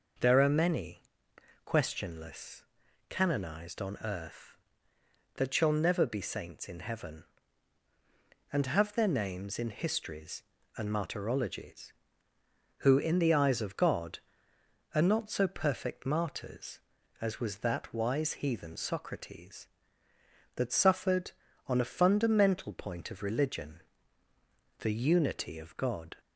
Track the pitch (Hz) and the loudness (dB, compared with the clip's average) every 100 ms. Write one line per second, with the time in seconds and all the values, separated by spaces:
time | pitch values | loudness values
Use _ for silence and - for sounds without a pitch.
0 | _ - 123 131 139 147 175 139 82 - | _ 0 4 6 6 4 2 0 -4 -12
1 | _ _ _ - _ _ - 156 - - | _ _ _ -20 _ _ 0 2 2 -4
2 | 92 80 80 - - - _ _ _ _ | -6 -6 -10 -12 -16 -18 _ _ _ _
3 | _ - 185 127 85 80 87 - 98 104 | _ 0 2 2 -2 -8 -10 -6 -6 -4
4 | 110 92 82 - - _ _ _ _ _ | -6 -6 -8 -14 -20 _ _ _ _ _
5 | _ _ _ - 135 - 156 151 165 180 | _ _ _ -4 -2 2 2 4 2 4
6 | 131 107 - 110 87 76 - 87 107 113 | 2 0 -4 -6 -8 -10 -10 -8 -6 -6
7 | 82 80 - _ _ _ _ _ _ _ | -6 -12 -16 _ _ _ _ _ _ _
8 | _ _ _ _ _ 147 131 160 208 - | _ _ _ _ _ -2 2 2 2 2
9 | 214 131 101 90 98 - 117 - 160 - | 2 2 0 -4 -6 -4 -4 -2 -4 -4
10 | - 78 78 - _ _ _ - 104 107 | -6 -10 -10 -14 _ _ _ -6 -2 -2
11 | 95 104 101 135 104 - - - - _ | -2 -4 -2 0 -2 -6 -12 -16 -20 _
12 | _ _ _ _ _ _ _ _ 139 135 | _ _ _ _ _ _ _ _ 6 6
13 | 165 180 165 156 143 127 - - 170 98 | 4 2 4 4 4 2 -2 2 2 2
14 | 85 - _ _ _ _ _ _ _ 156 | -4 -12 _ _ _ _ _ _ _ 2
15 | 175 220 208 - 190 - 151 - 127 - | 2 2 -2 0 0 2 -2 0 -6 -4
16 | 135 156 170 - - - - - _ _ | -2 0 -2 -6 -12 -12 -14 -16 _ _
17 | _ _ 113 - 113 - 120 135 - 113 | _ _ -6 -2 -4 0 -2 -2 -4 -2
18 | 113 143 156 - 143 113 80 82 - 165 | 0 0 -2 -2 -2 -2 -6 -8 -6 -6
19 | - - - - 90 - - _ _ _ | -6 -10 -10 -14 -16 -18 -20 _ _ _
20 | _ _ _ _ _ - 123 - 190 185 | _ _ _ _ _ -4 -2 4 4 4
21 | - 185 175 _ _ _ - 123 120 - | 0 0 -2 _ _ _ 0 0 0 4
22 | 180 208 226 214 196 185 - 92 - 87 | 4 6 4 6 6 4 -4 -6 -6 -6
23 | - 95 101 117 139 - 76 78 _ _ | -8 -4 -2 0 0 -2 -10 -12 _ _
24 | _ _ _ _ _ _ _ _ 110 110 | _ _ _ _ _ _ _ _ -2 0
25 | 131 175 135 - - 80 80 - 131 95 | 4 4 4 -2 -8 -8 -10 -4 -2 -2
26 | 82 - _ | -8 -16 _